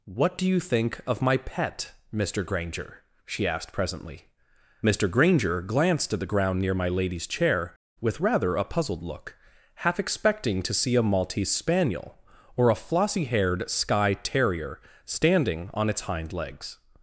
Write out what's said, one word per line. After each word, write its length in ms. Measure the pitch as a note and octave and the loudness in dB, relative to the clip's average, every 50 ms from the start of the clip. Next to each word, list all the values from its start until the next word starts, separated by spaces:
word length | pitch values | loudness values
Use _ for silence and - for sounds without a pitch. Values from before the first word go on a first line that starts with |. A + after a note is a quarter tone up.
| _ | _
"What 300 | - F#2 G#2+ C#3+ F3+ - | -10 0 0 0 0 2
do 120 | - F#3 | 0 0
you 120 | F#3 F#3 F3+ | 2 2 2
think 400 | - - B2+ A2+ A2+ A#2 - - - | 2 2 0 2 2 0 -2 -4 -4
of 160 | - A#2 - | -4 -2 2
my 160 | C3 B2+ C3 | 2 2 2
pet, 540 | C3 - - - - D#3+ - - - - - - - _ _ | 2 0 -4 -4 -4 -4 -4 -4 -8 -12 -12 -12 -20 _ _
Mister 300 | - G#2+ G2+ - - G#2+ | -2 -2 -2 0 -2 -4
Granger?" 600 | F2+ - G2+ F2 E2+ E2+ D#2 - D#2 - - - _ _ _ _ _ | -4 -2 -4 -4 -4 -4 -8 -8 -10 -12 -14 -20 _ _ _ _ _
she 240 | - - - G2+ | -10 -4 -2 0
asked 280 | F2 D#2+ D#2 - - | 0 0 -2 -6 -6
presently. 540 | - - F#2+ F2 F#2+ D#2 - E2 C#2 - _ _ _ _ _ _ _ _ _ _ _ _ | -2 -2 -2 -2 -2 -8 -10 -12 -14 -14 _ _ _ _ _ _ _ _ _ _ _ _
Mister 280 | - A2 G2+ - A2 F#2 | 2 2 4 4 0 2
Granger 520 | F2+ A#2 D3+ F3+ F#3 C#3+ G2+ E2 F2 F2+ | 4 4 6 6 6 4 2 0 -2 -2
glanced 520 | F2+ F#2+ A2 C3+ D#3+ F#3 E3+ C#3+ - - | -4 -2 0 0 2 2 2 0 -2 -4
at 80 | A2 F2 | -2 -4
the 120 | F#2 F2 | -2 0
ground 280 | G#2+ G2 F#2+ F#2+ F#2 F#2 | 0 2 2 2 2 0
near 140 | G2 F#2+ F#2+ | 0 0 0
my 140 | F#2 F2+ F2+ | 0 0 0
lady's 380 | F2+ F#2 F#2 F2+ F2+ E2 - | 0 0 0 0 -2 -6 -6
chair 480 | - - - E3+ D#3+ A2+ F2 E2+ - - _ _ _ _ _ | -8 -2 0 2 2 2 0 -2 -6 -12 _ _ _ _ _
with 200 | A#2 A2+ G2+ - | -2 -2 -2 0
rather 340 | E3+ A3 B3 F3 G#2 F2+ F2 | 0 0 2 2 2 2 0
a 80 | E2+ | 0
puzzled 400 | G2 - - E3+ D#3+ - F#2+ D#2+ | -2 -2 -2 -4 -2 -2 -4 -4
look, 340 | E2+ E2 C#2+ - - - - _ _ - _ _ _ _ _ - | -6 -8 -10 -10 -12 -18 -20 _ _ -20 _ _ _ _ _ -2
half 160 | - E3+ F3 - | -2 -2 0 0
expecting 640 | F#3+ - - - - G#3+ G#3 - - B2 F#2+ F#2 | -4 -4 -6 2 2 2 2 2 -2 0 0 0
to 120 | F#2 - G2+ | -2 -2 -2
see 200 | - - B2+ A#2+ | -2 0 2 2
a 80 | A#2+ | 4
Maltese 480 | A2+ G#2+ G2 F#2 F2+ - - G#2+ G2 - | 4 4 2 2 0 0 -2 -4 -2 -2
spaniel 680 | - - - - E3+ F#3+ F3 B2+ F2 C#2 - - - - _ - - - - - - | -2 -2 0 0 2 2 2 0 0 -4 -8 -12 -18 -20 _ -20 -20 -20 -20 -10 0
or 160 | - B2 A#2+ | 2 4 4
a 60 | G#2+ | 4
flossy 480 | - - - D#3+ F3 G3+ G3+ - G3 D3+ | 2 -2 0 2 2 2 2 0 -2 -2
haired 440 | A#2 A#2+ G#2+ F#2+ F2+ F2+ F#2 - - | 0 2 2 2 2 0 -2 -2 -4
Skye 460 | - - - - A#2+ G#2 G#2 G2+ G2 | -4 -4 -2 0 2 2 4 2 2
terrier 680 | - - - - C3+ B2+ G#2+ F2+ E2 D2+ C2+ - - - - - - _ | 0 -4 -2 0 2 2 2 0 -2 -4 -8 -10 -12 -16 -20 -20 -20 _
standing 640 | - - - - E3 F#3 F3+ C3+ G#2 E2 E2 F2 G2+ - | -10 -2 2 4 4 4 4 4 2 -2 -4 -6 -6 -2
on 160 | G#2+ G#2+ G#2+ | 0 0 0
its 120 | G#2 - | 0 -2
hind 300 | - - F2+ D#2+ D#2+ D#2+ | -4 -4 -4 -4 -4 -4
legs. 460 | F#2 F2 D#2 C2+ C#2 - - - - _ _ _ _ - | -4 -6 -6 -6 -8 -14 -16 -16 -16 _ _ _ _ -20